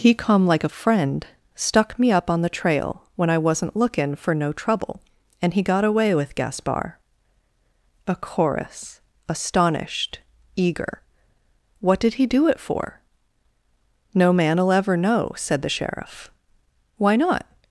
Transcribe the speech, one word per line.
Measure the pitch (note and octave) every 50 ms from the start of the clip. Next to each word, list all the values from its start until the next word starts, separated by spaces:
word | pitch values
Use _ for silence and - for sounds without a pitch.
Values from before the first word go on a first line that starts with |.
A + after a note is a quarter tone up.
"He | - A#3 A#3
come | - - - G#3+ G3 F#3
like | F3 E3 D#3 -
a | D3+
friend, | - - - A3+ A3+ G3+ D3 C#3 C#3 D3+ - - _ _ _ _ _
stuck | - - - - G#3+ G#3+ - - -
me | B3 B3
up | G3+ F3 -
on | - E3+ E3+
the | E3+ F3
trail | - - - F3+ D3+ C#3 - - - - _ _ _
when | - F3 E3
I | E3
wasn't | E3 D#3 D#3+ D#3+ - - - -
lookin' | G#3 A#3+ A#3+ - - C#3+ C#3+ C#3+
for | - - - E3
no | D3+ D3 D3
trouble, | D3+ - - - A3+ G3 - - - - _ _ _ _ _ _ _ _ -
and | F3 E3+
he | G3+
got | F#3 G3 F#3 F#3+ G#3
away | G#3+ G#3 A3 A3 G#3+ F#3
with | D3+ C#3+ - -
Gaspar." | - B2+ A#2+ - - _ C#3 - - - E3 - _ _ _ _ _ _ _ _ _ _ _ _ _ _ _ _ _ _ _ _ _ _
A | - F3+
chorus, | - - - - - E3 D3 - - - - - - - - - _ _ _ _ _ _ -
astonished, | D#3+ - - - - F#3 F3 E3+ D#3 - - - - - - - - - _ _ _ _ _ _ _
eager. | - F3+ F3+ D#3 - - - - - _ _ _ _ _ _ _ _ _ _ _ _ _ _ _ _
"What | G#3 F#3 F#3+ -
did | - A3+ -
he | - C4+
do | A#3 - C4 D#4
it | D#4+ - -
for?" | - - - - - - - _ _ _ _ _ _ _ _ _ _ _ _ _ _ _ _ _ _ _ _ _ _ _ _
"No | F#3 F3+ F3+ F3+
man'll | F3+ E3 D3+ D#3+ F3+ F3+ F#3
ever | F#3 F#3+ G3 G3 F#3
know," | E3+ F3+ G#3 A#3 G#3 - - -
said | - - - D#3+ C#3
the | D3 D3
sheriff. | - - - - - - - - - - - - _ _ _ _ _ _ _ _ _ _ _ _ _
"Why | _ G#3 G3+ G#3+
not?" | A#3 D#4 F#4 - - - _ _ _ _ _